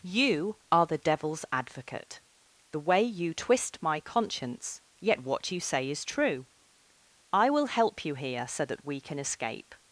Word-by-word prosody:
"You 215 - +2
are 170 0 +8
the 155 -1 -2
devil's 155 +1 0
advocate 130 0 -6 0.5
the 155 - -5
way 180 +6 +5
you 175 -8 -2
twist 245 +8 +1
my 155 -1 +1
conscience 150 - -3 0.2
yet - - +2
what 135 +7 -2
you 180 -1 -3
say 135 -5 0
is 145 - -3
true. 260 - 0 0.9
I 255 - +6
will 295 0 +3
help 230 -4 +1
you 150 -3 -3
here 130 -3 -4
so 150 - -2
that - - -7
we 145 -1 -5
can 145 +2 -9
escape." 140 -2 -4
155 Hz, 165 wpm, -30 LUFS, 140-210 Hz, 0.9 s, are